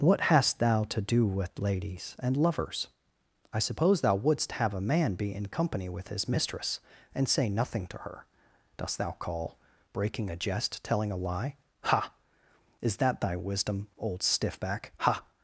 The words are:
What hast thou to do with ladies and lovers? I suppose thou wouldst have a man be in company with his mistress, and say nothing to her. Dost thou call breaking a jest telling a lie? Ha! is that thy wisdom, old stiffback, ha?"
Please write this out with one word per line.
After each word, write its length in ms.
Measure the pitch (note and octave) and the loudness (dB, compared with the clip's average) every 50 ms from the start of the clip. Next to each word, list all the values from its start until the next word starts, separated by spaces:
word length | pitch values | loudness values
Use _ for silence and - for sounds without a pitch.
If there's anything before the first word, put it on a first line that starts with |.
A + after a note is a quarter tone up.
What 200 | C#3 D#3+ G3 - | 6 6 4 4
hast 360 | - - E3+ C#3+ - - - | 4 6 6 6 6 4 0
thou 260 | - A#2+ A#2 A2+ A2 G#2+ | 2 4 4 4 4 2
to 140 | - - A2 | 0 -2 -2
do 280 | F#2+ - A#2 A#2+ A#2 | 0 2 4 4 4
with 320 | G2+ F#2+ G2 F#2 F2 _ - | 4 2 0 -2 -2 _ -2
ladies 560 | G2+ G2+ G2 F#2 F2+ F#2 F2+ E2+ - - - | 0 0 0 0 -2 -4 -8 -8 -12 -14 -10
and 180 | - B2+ B2+ C3 | -4 -2 0 2
lovers? 520 | C#3+ D#3 E3+ D#3 - D2+ - - - - - _ _ _ _ _ _ _ _ _ _ _ - - | 4 4 2 2 0 -4 -4 -4 -8 -8 -8 _ _ _ _ _ _ _ _ _ _ _ -4 -2
I 60 | G#2+ | -2
suppose 420 | - - A2+ - D#3 F#3 G3+ - | 0 0 0 2 4 4 4 4
thou 140 | - A2+ G2 | 4 2 2
wouldst 380 | G2 A2+ D3 D3+ - - - - | 4 4 2 2 2 0 -6 -2
have 200 | - B2 G#2+ G2+ | 0 0 0 0
a 80 | F#2 | 0
man 320 | F#2+ A2 D3 F3 E3 A#2 F#2 | 0 2 2 2 2 2 0
be 180 | F2+ G#2+ G2+ | 0 -2 -4
in 140 | G2 G#2 G#2 | -2 -4 -6
company 440 | G2+ - - E3+ E3+ - G2 F#2 F#2 | -4 -2 -2 -2 0 -2 -4 -4 -4
with 180 | F2+ F2+ - | -6 -8 -8
his 200 | - - - - | -6 -6 -4 -2
mistress, 520 | - A#2+ - - - - - - - - - _ - - - - _ - | 0 0 0 0 -2 -4 -6 -6 -6 -6 -8 _ -20 -20 -20 -20 _ -2
and 160 | C3+ C#3 - | -2 0 0
say 200 | - - B2 G#2+ | 2 0 2 0
nothing 360 | G2+ G#2+ B2 - - G#2+ F#2 - | 2 0 -2 0 -2 -4 -4 -4
to 100 | - - | -10 -10
her. 260 | - - - - - _ _ _ _ _ _ _ _ _ _ - | -10 -10 -12 -12 -18 _ _ _ _ _ _ _ _ _ _ -8
Dost 180 | F2+ - - | -6 -6 -4
thou 160 | - G#2+ F2 | -4 -4 -4
call 460 | E2+ _ - F2+ E2+ E2 E2 - - _ _ _ _ _ _ _ | -4 _ -6 -4 -4 -4 -6 -8 -10 _ _ _ _ _ _ _
breaking 380 | - G2+ G2+ A2 - - A2 F#2+ | -4 -2 -2 -2 -2 -2 -4 -4
a 80 | E2+ F2 | -4 -4
jest 440 | - G2+ F#2 G#2+ - - - - | -2 -2 -2 -2 -2 -4 -6 -8
telling 300 | - - A#2 G#2 G#2+ G#2 | -2 0 0 2 2 0
a 60 | F#2+ F#2 | -2 -2
lie? 380 | F2+ F2+ F2+ F2+ A2+ C#3+ - _ _ _ _ _ | -2 -2 -2 -2 -2 -4 -6 _ _ _ _ _
Ha! 320 | - - - A2+ - - _ _ _ _ _ _ _ _ _ _ _ _ _ _ | 0 0 2 2 0 -6 _ _ _ _ _ _ _ _ _ _ _ _ _ _
is 160 | - A#2 G#2 | -2 -2 0
that 240 | - B2+ C3 B2 - | 2 0 0 2 0
thy 160 | - F#2+ F2 | -2 -2 -2
wisdom, 520 | F2+ F2 G2 G2 F#2+ - - G2+ G2 G#2 - _ - | -2 -2 -4 -4 -2 -2 -2 -2 -4 -6 -8 _ -6
old 240 | - G#2+ F2+ F2+ | -4 -4 -4 -2
stiffback, 680 | - - - - - G2 - - - F#2+ G2 - - - - - | -2 -2 0 0 -2 -4 -4 -4 -4 -4 -4 -6 -6 -14 -8 0
ha?" 220 | - B2+ A2+ - - _ _ _ | 2 2 2 2 -6 _ _ _